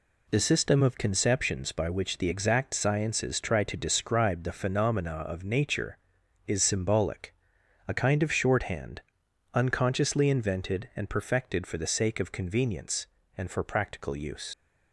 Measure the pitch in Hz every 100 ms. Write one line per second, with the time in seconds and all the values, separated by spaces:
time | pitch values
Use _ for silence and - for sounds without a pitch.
0 | _ _ _ 107 - 160 - 143 135 -
1 | 107 95 120 127 - 69 67 - 82 92
2 | 92 - 87 98 101 120 - - 104 104
3 | 110 - - - - 110 101 - 80 -
4 | - 113 110 85 85 - 98 98 113 107
5 | 82 80 80 85 95 123 143 - 55 -
6 | _ _ _ _ - 101 - 98 90 107
7 | 90 - - _ _ _ _ _ - 113
8 | 127 147 156 - 131 127 - 82 64 95
9 | _ _ _ _ _ 120 127 - 127 123
10 | 143 147 143 139 110 92 - 95 - -
11 | 101 104 - 127 - 90 90 80 80 -
12 | 110 - 92 - 90 110 131 78 - -
13 | - _ _ - 90 - 87 107 101 -
14 | - 71 76 - - - _ _ _